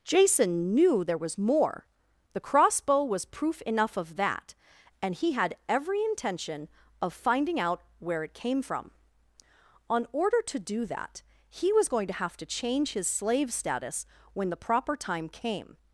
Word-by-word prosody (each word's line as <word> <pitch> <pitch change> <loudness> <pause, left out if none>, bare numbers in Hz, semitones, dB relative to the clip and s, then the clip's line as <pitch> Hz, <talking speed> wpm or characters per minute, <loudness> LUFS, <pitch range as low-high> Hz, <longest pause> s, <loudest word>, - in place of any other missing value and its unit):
Jason 195 - +5
knew 315 - +6
there 170 -1 -1
was 165 0 -5
more, 255 +10 +2 0.5
the - - -4
crossbow 285 -2 +5
was 200 -10 -2
proof 315 +2 -4
enough 220 -1 0
of 165 -3 -5
that, 200 +2 -2 0.5
and 190 -2 -2
he 335 - 0
had 180 -8 0
every 385 +11 0
intention 180 - -4 0.3
of 175 - -2
finding 280 - +1
out 175 0 0 0.2
where 165 -2 -3
it 155 - -10
came 255 +3 -2
from. 260 - -6 1.0
On 235 +1 +1
order 410 - +3
to 290 -11 -5
do 215 +5 -4
that - - -8 0.3
he 365 +4 0
was 425 -5 +5
going 230 -6 0
to 195 - -6
have 175 -2 -4
to 160 - -11
change 260 - -1
his 195 -5 -1
slave 240 +5 +1
status - - -3 0.3
when 195 -2 -2
the 170 - -4
proper 250 - 0
time 170 - -5
came. 210 0 -7
230 Hz, 165 wpm, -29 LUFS, 180-290 Hz, 1.0 s, knew